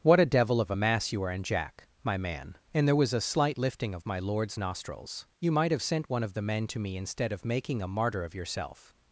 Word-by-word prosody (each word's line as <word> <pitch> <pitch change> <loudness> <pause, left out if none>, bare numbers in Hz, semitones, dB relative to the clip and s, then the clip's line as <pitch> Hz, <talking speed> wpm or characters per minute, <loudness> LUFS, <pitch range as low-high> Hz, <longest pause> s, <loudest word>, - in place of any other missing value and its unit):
"What 170 +3 +10
a 180 - +9
devil 125 -5 +4
of 110 -2 0
a - - +1
mass 110 +3 +2
you 105 -4 -2
are 90 - -2
in, 95 +1 -4
Jack, - - -3
my 95 - 0
man!" 85 -7 -6 0.2
And 150 -2 +4
there 145 - +6
was 140 -4 +4
a 120 - +2
slight 145 +2 +2
lifting 125 -5 -2
of 85 -2 -11
my 95 -3 -3
lord's 105 +2 -2
nostrils. 95 -4 -6
"You 170 -1 +2
might 155 +2 +3
have 150 - +2
sent 160 -2 0
one 125 -2 -1
of 105 -4 -4
the 110 - -4
men 110 +1 -1
to 115 - -5
me 95 -2 -4
instead 105 +4 -3
of 100 -4 -6
making 120 0 -2
a 90 - -4
martyr 105 -1 -1
of 85 +2 -9
yourself." 90 -2 -7
110 Hz, 255 wpm, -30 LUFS, 95-130 Hz, 0.2 s, What